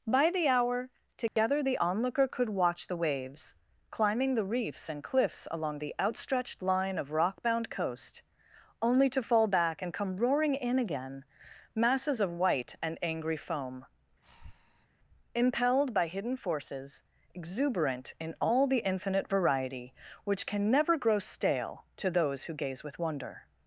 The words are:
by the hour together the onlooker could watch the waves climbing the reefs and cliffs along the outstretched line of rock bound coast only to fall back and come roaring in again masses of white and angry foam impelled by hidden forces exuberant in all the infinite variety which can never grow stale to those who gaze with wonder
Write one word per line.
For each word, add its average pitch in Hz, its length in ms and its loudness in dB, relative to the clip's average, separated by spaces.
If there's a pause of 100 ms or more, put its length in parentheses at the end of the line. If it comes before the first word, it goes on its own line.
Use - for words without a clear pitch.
by 269 240 4
the 349 160 0
hour 247 420 2 (260)
together 233 460 0
the 262 160 0
onlooker 240 500 2
could 247 220 -2
watch 180 380 0
the 180 100 -2
waves 139 560 -2 (380)
climbing 233 420 2
the 220 120 0
reefs 202 440 -2
and 147 160 -6
cliffs - 480 0
along 156 280 -4
the 151 200 -4
outstretched 233 640 -2
line 185 360 0
of 143 140 -4
rock 165 300 0
bound 233 280 -2
coast - 520 -4 (600)
only 254 280 4
to 262 120 0
fall 220 260 4
back 170 340 0
and 175 100 -4
come 190 240 -4
roaring 277 380 2
in 247 260 6
again 139 460 -2 (500)
masses 240 460 2
of 175 100 2
white 170 500 0
and 160 200 -4
angry 160 360 -2
foam 131 480 -6 (1500)
impelled 247 600 2
by 180 140 2
hidden 196 280 -4
forces 143 680 -4 (320)
exuberant 175 880 -2
in 160 220 -6
all 247 260 4
the 254 160 2
infinite 190 460 -2
variety 135 640 0 (320)
which 202 200 0
can 202 240 0
never 302 280 4
grow 220 220 2
stale 131 680 -2 (100)
to 190 160 -2
those 151 320 0
who 165 100 -8
gaze 135 300 -6
with 147 160 -10
wonder 143 480 -6 (200)